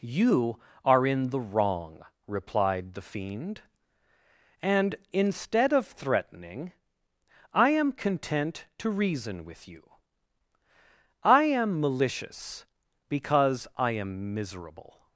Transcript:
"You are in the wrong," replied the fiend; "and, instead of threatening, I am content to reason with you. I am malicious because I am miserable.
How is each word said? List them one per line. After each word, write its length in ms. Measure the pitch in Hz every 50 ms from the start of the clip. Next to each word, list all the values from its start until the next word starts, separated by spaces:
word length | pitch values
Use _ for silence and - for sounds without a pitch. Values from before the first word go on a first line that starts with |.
| -
"You 560 | 117 123 165 226 254 196 131 117 117 113 - - - _ - -
are 220 | 139 127 127 131
in 240 | 135 135 135 131 127
the 100 | 131 135
wrong," 640 | 120 101 98 110 104 101 95 85 82 80 80 78 - - _ _ _
replied 680 | - 104 98 - - - 110 98 95 95 92 92 92 92
the 100 | 101 -
fiend; 580 | - - 104 95 98 101 107 151 196 214 - - _ _ _ _ _ _ _ _ _ _ _ _ _ _ _ _ _ _ _
"and, 360 | - 190 202 196 196 202 - - _ _
instead 600 | - 190 196 202 185 - - - - 220 254 277
of 140 | 302 269 220
threatening, 880 | - - - 143 139 123 98 - _ - 90 87 85 90 120 170 180 _ _ _ _ _ _ _ _ _ _ _ _ _ _ - _ -
I 160 | 190 226 277
am 220 | 302 311 302 285
content 760 | 262 - - 202 190 160 - - 156 147 147 160 - - - _ _ -
to 100 | - 226
reason 560 | 208 196 208 196 165 131 104 117 95 87 80
with 220 | 82 85 - -
you. 200 | 92 85 78 _ _ _ _ _ _ _ _ _ _ _ _ _ _ _ _ _ _ _ _ _ _ _ _ _ _ _ _
I 220 | - 190 247 285 311
am 360 | 311 277 247 233 214 185 156
malicious 880 | 147 143 131 127 135 127 - - - - - - - - - - - _ _ _ _ _ _ _ _ _
because 580 | 147 139 - - 147 143 139 135 131 120 - - _
I 140 | - 127 120
am 420 | 113 107 101 98 95 95 101 101 101
miserable. 680 | 107 104 92 95 90 87 80 73 - - - _ _ _ _ _